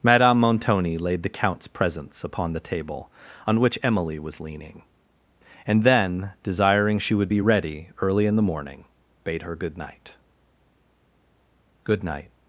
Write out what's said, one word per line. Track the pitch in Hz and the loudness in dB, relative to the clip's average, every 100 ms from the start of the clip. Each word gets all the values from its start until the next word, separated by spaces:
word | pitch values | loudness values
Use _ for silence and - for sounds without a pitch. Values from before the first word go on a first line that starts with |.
Madame | 120 120 123 123 | 6 6 6 6
Montoni | 117 113 - 98 87 82 | 4 2 2 0 0 -2
laid | 87 90 | -2 -2
the | 85 | -6
Count's | - 104 85 - | -2 -2 -2 -14
presents | - 90 82 71 - | -2 -2 -2 -14 -14
upon | - - 82 | -10 -6 -4
the | 80 | -4
table, | - 85 76 71 - _ - - | -6 -8 -6 -12 -14 _ -20 -8
on | - 110 | -2 2
which | 123 - | 2 0
Emily | 127 104 82 78 | -2 0 -2 -6
was | 78 76 | -10 -12
leaning, | 80 76 76 - _ _ _ _ _ _ _ - - | -12 -12 -16 -20 _ _ _ _ _ _ _ -14 0
and | 107 | 2
then, | 117 127 95 90 98 - | 4 4 2 -4 -8 -10
desiring | - 90 98 101 104 104 | -6 2 4 4 2 0
she | - | 0
would | 104 95 | 0 2
be | 104 | 2
ready | 101 107 80 76 82 - | 2 2 0 -10 -16 -4
early | 98 98 104 | 0 2 2
in | |
the | 107 | 2
morning, | 101 78 69 71 87 _ _ _ | 0 -2 -8 -18 -20 _ _ _
bade | - 82 | -8 -8
her | 85 | -8
good | 80 87 80 | -8 -8 -8
night. | 73 - - _ _ _ _ _ _ _ _ _ _ _ _ _ _ _ _ _ | -16 -16 -20 _ _ _ _ _ _ _ _ _ _ _ _ _ _ _ _ _
"Good | - 104 | -4 -2
night | 85 71 - _ | -2 -8 -12 _